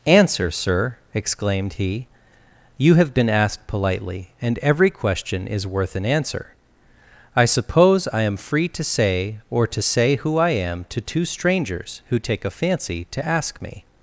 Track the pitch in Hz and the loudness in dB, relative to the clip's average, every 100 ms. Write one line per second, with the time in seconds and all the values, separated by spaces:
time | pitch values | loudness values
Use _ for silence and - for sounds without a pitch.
0 | - 190 180 - 87 - - 90 120 117 | 6 6 6 0 -2 -2 0 0 0 -6
1 | _ 113 - - 104 98 95 - 95 107 | _ -6 -6 -4 -2 0 -2 -2 -2 -2
2 | 127 _ _ _ _ _ _ - 143 170 | -8 _ _ _ _ _ _ 2 6 6
3 | 160 127 117 107 104 - - 104 95 92 | 4 2 2 4 2 -2 -8 -2 0 -2
4 | 92 92 90 _ 120 117 143 147 190 - | -6 -10 -12 _ -4 -2 0 2 2 2
5 | 107 90 - 95 98 104 95 95 95 95 | -2 -2 -4 -6 -4 -6 -4 -2 -2 -2
6 | 104 151 143 - - _ _ _ _ _ | -2 -2 -2 -8 -12 _ _ _ _ _
7 | _ - - - 120 - - 160 180 190 | _ -20 -2 2 4 2 2 6 6 4
8 | - 110 110 98 - 151 175 - 151 - | 0 0 0 -2 -2 -2 -2 -4 -4 0
9 | 104 92 98 107 _ 120 117 - - - | 2 2 -2 -8 _ 0 0 0 -2 2
10 | 120 139 156 160 170 120 87 87 90 - | 2 2 0 0 2 0 -2 -6 -6 -8
11 | - 160 170 - 175 190 117 87 - - | -4 -4 -4 -2 0 0 -2 -6 -8 -16
12 | _ 120 - 107 98 - 170 180 - 85 | _ -4 -2 -4 -4 -4 -2 -2 -4 -8
13 | 87 - 160 165 - - - - _ _ | -6 -8 -2 -2 -4 -10 -14 -14 _ _